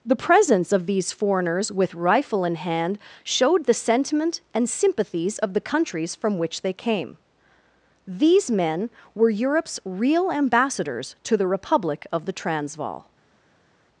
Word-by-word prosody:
The 265 +3 +2
presence 265 - +4
of 195 -4 +2
these 195 -2 0
foreigners, 190 -1 -1
with 190 -3 0
rifle 185 - +1
in 170 -1 -1
hand, 165 +3 -3 0.3
showed 300 +6 +3
the 240 - +5
sentiment 300 +9 0
and 230 +2 0
sympathies 215 - -1
of 215 -2 -2
the 210 - 0
countries 185 - -2
from 210 -4 -2
which 165 -1 -4
they 190 - -2
came. 225 +3 -4 0.9
These 315 - +4
men 180 0 0 0.3
were 225 +2 +4
Europe's 270 +10 -1
real 275 - +1
ambassadors 265 -2 0
to 225 - +2
the 195 -3 0
Republic 185 - -1
of 165 -1 -3
the 190 - -5
Transvaal. 155 -5 -6
205 Hz, 140 wpm, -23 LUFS, 175-265 Hz, 0.9 s, the